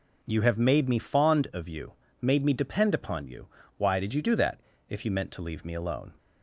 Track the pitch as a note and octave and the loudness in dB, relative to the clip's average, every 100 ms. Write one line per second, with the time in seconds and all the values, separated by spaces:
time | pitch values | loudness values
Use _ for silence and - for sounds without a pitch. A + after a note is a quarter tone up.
0 | _ _ - A2 A#2 G#2+ B2 D3 C3 A#2+ | _ _ -2 2 2 4 4 4 4 0
1 | - C#3+ D#3 D#3 - F2+ F2 D#2 - - | 2 2 4 2 0 -6 -6 -8 -8 -14
2 | _ _ A#2+ C#3+ C#3+ B2+ C3+ - G#3+ F3 | _ _ 0 2 2 0 -2 0 0 0
3 | - E2 C2+ A#1 - - - _ G2+ F#2+ | -6 -6 -8 -12 -16 -20 -20 _ 0 0
4 | G2+ C3+ G#3 G#3 E2 - _ _ _ G#2+ | -2 -2 0 2 2 0 _ _ _ -6
5 | A2 G2 F#2 - E2+ D#2+ E2 E2+ E2+ C2 | -2 -2 -2 -6 -8 -6 -6 -6 -4 -6
6 | G1+ - _ _ | -10 -20 _ _